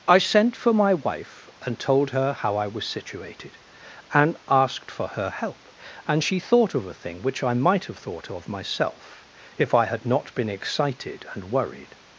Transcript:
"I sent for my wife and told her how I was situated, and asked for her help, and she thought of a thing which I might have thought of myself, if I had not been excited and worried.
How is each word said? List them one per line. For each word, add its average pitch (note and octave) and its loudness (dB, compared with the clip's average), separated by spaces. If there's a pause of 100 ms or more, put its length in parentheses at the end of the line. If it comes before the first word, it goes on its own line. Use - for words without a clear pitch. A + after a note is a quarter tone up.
"I F3+ 8
sent A#3 4
for - 2
my G3+ 4
wife G#2+ -4 (120)
and A#2+ -4
told C#3 2
her C3+ 0
how G#2 0
I G#2 0
was G#2 -6
situated, - -12 (540)
and D3+ 4 (100)
asked C3 2
for - -6
her G2 -4
help, - -8 (380)
and D#3 2
she F#3 0
thought A#3+ 4
of A2+ -2
a F2 -10
thing F2 -10
which C3+ -2
I B2 2
might D#3 2
have G2 -12
thought F2 -10
of F2+ -10
myself, - -6 (320)
if C#3 2
I A#2 6
had A2+ -4
not B2+ 0
been A2+ -2
excited - -4
and F#2+ -8
worried. D2 -4 (240)